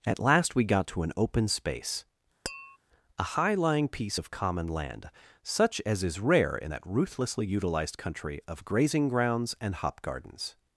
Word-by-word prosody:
At - - 0
last 150 +8 +6
we 125 - +5
got 100 -3 +3
to 85 - -4
an 80 -1 -3
open 110 +2 +2
space, 100 - -2 1.1
a - - -3
high 210 - +4
lying 155 -5 +3
piece 110 -6 -3
of - - -5
common 90 -4 -2
land, 75 -5 -6 0.3
such 225 - +2
as 105 -3 0
is 90 -4 -2
rare - - +5
in 75 - -7
that 75 - -8
ruthlessly 125 - -1
utilized 90 -6 -1
country 75 -2 -7
of - - -11
grazing 150 0 +3
grounds 120 -1 +1
and 100 -5 -4
hop - - -5
gardens. - - -7
110 Hz, 165 wpm, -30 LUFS, 90-140 Hz, 1.1 s, last